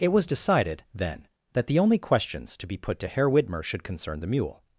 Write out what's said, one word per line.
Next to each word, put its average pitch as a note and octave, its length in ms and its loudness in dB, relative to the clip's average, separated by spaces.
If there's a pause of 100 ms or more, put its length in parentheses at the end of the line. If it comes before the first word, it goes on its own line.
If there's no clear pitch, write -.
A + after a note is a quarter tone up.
It F3+ 100 2
was G3+ 140 2
decided, A2+ 560 2 (140)
then, F2 320 -4 (260)
that B2 140 0
the C#3+ 100 2
only G#3+ 220 4
questions - 580 0
to - 80 -10
be F2+ 100 -6
put - 260 -4
to F#2+ 60 -6
Herr C#3 220 0
Widmer A#2 340 2
should - 220 -8
concern D#2 380 -8
the E2 60 -6
mule. A2+ 360 -4 (140)